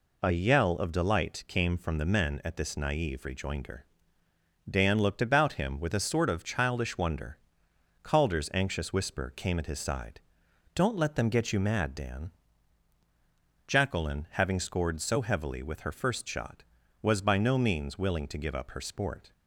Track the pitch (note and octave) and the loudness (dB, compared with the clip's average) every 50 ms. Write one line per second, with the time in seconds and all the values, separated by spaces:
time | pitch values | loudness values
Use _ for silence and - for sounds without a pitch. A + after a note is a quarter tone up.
0 | _ _ _ _ - F#2+ F2 E2+ F2+ A2 C#3 C#3+ A2+ F2+ E2+ - - E2+ D#2 F2 | _ _ _ _ 0 2 2 2 4 4 4 6 4 4 2 0 -2 -2 0 0
1 | E2+ F#2+ G#2+ F#2+ D#2+ E2 - - - - - F#2 F2 F2 F2 F2 - - D#2+ D#2 | 2 4 4 2 2 0 -6 -14 -16 -4 0 2 2 2 0 0 -2 -2 -2 0
2 | D2+ E2+ G2+ G#2+ F2 D2 C#2+ C#2 - E2+ - - D2+ - - D#2 C#2+ C#2+ D2 D#2 | 0 2 2 2 2 0 -2 -4 -6 -8 -4 -4 -6 -4 -4 -4 -2 -2 -2 -2
3 | E2+ D2+ C2 C2 - C#2 C2 - - C#2 D2 C#2+ C2 - - - - _ _ _ | -2 -4 -4 -6 -8 -10 -10 -6 -6 -6 -4 -6 -6 -8 -12 -16 -16 _ _ _
4 | _ _ _ _ _ _ _ _ _ _ _ _ _ - F#2+ G2 F#2+ G2 G#2 G#2+ | _ _ _ _ _ _ _ _ _ _ _ _ _ 0 2 4 4 6 6 6
5 | G#2 G2+ - - B2 A2+ C#3 D3 D#3 C#3 - - C#2 C2+ C#2 C#2+ E2+ E2 A2+ G2+ | 4 4 2 0 0 4 4 4 4 4 0 -2 -4 -2 -2 -2 -2 -2 0 0
6 | - - - D#3 E3+ B2 F2 - - - - - B2+ B2+ B2 A#2+ A#2 - - - | -2 0 0 0 2 2 0 -2 -4 -6 -2 0 0 0 0 -2 -2 -4 -2 0
7 | F2 E2 D#2 C2+ A1+ A1+ - _ _ _ _ _ _ _ _ _ _ _ _ _ | 0 0 0 -2 -6 -12 -12 _ _ _ _ _ _ _ _ _ _ _ _ _
8 | - - - D#3 D3 A2 F2 D#2 D2 - - F#2 F#2+ F#2 - - D#2 - - F#2+ | -4 2 4 4 4 4 2 0 -2 0 0 0 0 0 0 -4 -4 -2 -2 -2
9 | F#2 - - - C2 B1 - - - F#2+ F2 E2+ D#2 - D2 - - - C#2 C2 | -2 -2 -6 -6 -8 -8 -8 -4 -2 0 0 0 -2 -4 -6 -6 -4 -4 -4 -4
10 | A1+ A1+ - - _ _ _ _ _ _ _ _ _ _ _ - F3 A3 A#3 F3+ | -6 -12 -14 -20 _ _ _ _ _ _ _ _ _ _ _ 2 2 2 4 0
11 | D#3 D3+ D3+ - A#2 A2 - A#2+ A2+ - - G2+ F#2+ G#2 A2+ G#2+ D#2+ C#2 C2+ - | 0 0 2 2 2 4 4 2 2 2 0 0 2 2 0 0 -2 -2 -4 -8
12 | C#2 B1 B1 B1+ D#2+ F#2+ _ _ _ _ _ _ _ _ _ _ _ _ _ _ | -8 -8 -8 -8 -10 -10 _ _ _ _ _ _ _ _ _ _ _ _ _ _
13 | _ _ _ _ _ _ _ _ _ _ _ _ _ - - C#3 C#3 - - F2 | _ _ _ _ _ _ _ _ _ _ _ _ _ 2 2 2 2 4 0 -2
14 | D#2+ D2 C#2+ D2 D2+ - - - F#2+ F#2 F#2+ F2+ - - - F#2 F2 E2+ E2 D#2 | -2 -2 -2 -4 -6 -6 0 0 0 2 0 -2 -2 -2 -2 0 0 0 -2 -2
15 | - - A2+ B2+ A#2+ G2 G#2+ D#2+ D2+ C#2 B1+ B1+ C2+ D2 D2+ - - D2+ - - | -4 -2 -2 -2 0 0 -2 -2 -2 -6 -6 -6 -6 -8 -8 -6 -6 -8 -6 -4
16 | - B2+ A2+ - - - - - A1+ - - - - _ _ _ _ _ _ _ | -4 -4 -4 -4 -8 -8 -8 -8 -8 -8 -14 -20 -20 _ _ _ _ _ _ _
17 | - G#2+ A2 F#2+ G2 G#2 G2+ G2 G#2+ B2 C3+ B2+ B2 A2+ F2+ D2+ C#2+ C#2+ - - | 0 2 2 4 4 4 4 4 4 4 4 4 4 2 2 0 -2 -6 -4 -2
18 | F#2+ G2 F2 D#2+ C#2+ C#2 - D2+ D2 D2+ C#2 C2+ - - - - - - - - | -2 0 0 -2 -4 -4 -6 -4 -4 -4 -4 -4 -8 -6 -10 -10 -10 -10 -6 -6
19 | G2+ D#2+ - - - - _ _ _ | -4 -4 -6 -8 -14 -20 _ _ _